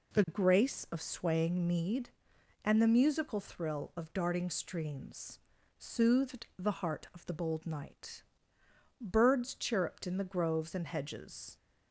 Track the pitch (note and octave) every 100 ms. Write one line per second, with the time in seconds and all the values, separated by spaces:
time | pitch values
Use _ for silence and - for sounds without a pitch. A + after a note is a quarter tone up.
0 | _ - F3+ - F#3 F#3 C4 - - E3
1 | - - F3 D#3+ E3 F3+ F3 F3 E3 B3
2 | A#3+ _ _ _ _ _ G#3 A3 A3+ A#3
3 | C#4+ D4 B3 G#3 - - D#3+ D3 C#3+ -
4 | D#3+ F#3+ F3 F3 F3 - - F3 D#3 C#3
5 | - - - - _ _ _ _ - -
6 | A#3 B3 C4+ A#3 - - F#3+ - E3+ D3+
7 | - - - D#3 E3 D#3+ E3 D3+ C#3 -
8 | - - _ _ _ _ _ _ _ _
9 | G#3 A3 B3 C4+ A#3+ - - G#3+ F3 -
10 | F3+ F#3 F#3+ F3+ E3 D#3+ D#3+ F#3 D#3+ D#3+
11 | C#3+ A2 D2+ - - - _ _ _